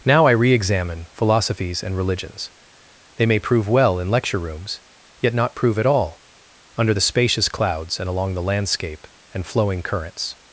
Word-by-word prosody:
Now 150 +4 +7
I 145 - +7
re 120 +2 +5
examine 90 -7 0
philosophies 95 -4 0
and 95 - -5
religions, 95 0 -4 0.7
They 115 - +3
may 110 -1 +4
prove 110 -1 0
well 120 -6 +4
in 90 +1 -5
lecture 120 -3 0
rooms, 85 +3 -8 0.4
yet 120 -2 +1
not 120 +1 0
prove 115 -4 +1
at 110 - 0
all 125 - +1 0.5
under 115 -1 +2
the 100 - -2
spacious 115 -3 +3
clouds 80 +2 -3
and 90 0 -5
along 95 +1 -3
the 90 - -5
landscape 95 -5 -3 0.2
and 95 - -6
flowing 95 -1 -1
currents. - - -5
100 Hz, 170 wpm, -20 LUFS, 90-115 Hz, 0.7 s, Now